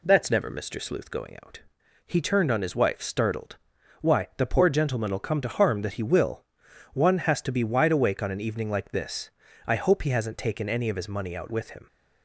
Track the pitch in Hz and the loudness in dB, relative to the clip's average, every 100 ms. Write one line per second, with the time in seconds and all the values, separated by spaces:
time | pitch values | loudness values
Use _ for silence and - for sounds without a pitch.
0 | 170 190 - 110 - 71 - - - 65 | 6 4 6 0 0 -8 -8 -10 -6 -8
1 | - 71 50 50 - - - _ _ _ | -6 -8 -8 -16 -18 -20 -20 _ _ _
2 | _ 175 - 202 160 110 92 120 104 - | _ -2 2 2 2 2 0 2 2 2
3 | - - 110 85 - - _ _ _ _ | -6 0 0 0 -8 -20 _ _ _ _
4 | 160 139 - - 127 - 175 143 156 123 | 0 0 0 -4 0 4 4 4 0 -2
5 | 107 98 - 151 120 - 185 104 110 - | -2 -4 -2 -4 -2 2 2 2 -4 -4
6 | 110 175 85 - _ _ _ - - 135 | 2 2 2 -4 _ _ _ -20 -10 2
7 | 170 185 - 143 - 123 110 123 156 156 | 2 2 0 0 0 -2 0 2 2 4
8 | 113 98 101 98 110 110 107 104 - 95 | 2 0 -4 -4 -4 -4 -2 -4 -2 -6
9 | 80 - - _ _ - - 117 - 196 | -6 -10 -12 _ _ -12 -4 0 2 2
10 | 147 123 110 - 117 - 104 120 117 95 | 2 -2 -2 -4 -4 -4 -4 -2 -2 -4
11 | 90 101 95 87 - 113 - - - _ | -6 -6 -6 -8 -4 -6 -6 -16 -20 _
12 | _ _ | _ _